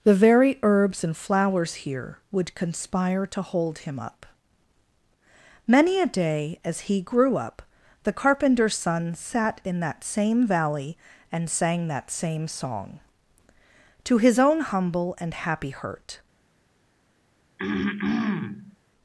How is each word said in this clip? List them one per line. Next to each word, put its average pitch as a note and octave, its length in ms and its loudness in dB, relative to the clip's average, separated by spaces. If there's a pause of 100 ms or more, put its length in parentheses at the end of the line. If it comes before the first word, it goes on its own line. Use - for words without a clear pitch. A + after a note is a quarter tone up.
The G#3 120 8
very A#3 480 6
herbs G3+ 400 2
and E3 120 -2
flowers F#3+ 600 0
here C3 420 -10 (140)
would F#3 240 -2
conspire F#3 720 -2
to F#3+ 160 -6
hold E3 360 -4
him C#3 200 -10
up. - 260 -14 (1400)
Many D#4+ 320 6
a F4 80 2
day, D#3 580 -2
as E3 160 -6
He G3 200 -2
grew A#3+ 360 2
up, A#2 240 -8 (420)
the G#3+ 80 0
carpenter's C4+ 640 2
son E3+ 380 -4
sat - 500 -4
in F3+ 160 -4
that D#3+ 240 -6
same A3+ 440 0
valley D#3 500 -2 (340)
and E3 180 -4
sang E3+ 380 0
that C#3 220 -6
same D#3+ 380 -6
song A2 520 -10 (1040)
to B3 140 2
His A3+ 220 6
own D4+ 220 4
humble F3+ 580 -2
and E3 160 -8
happy D#3 340 -6
hurt. - 520 -14 (2750)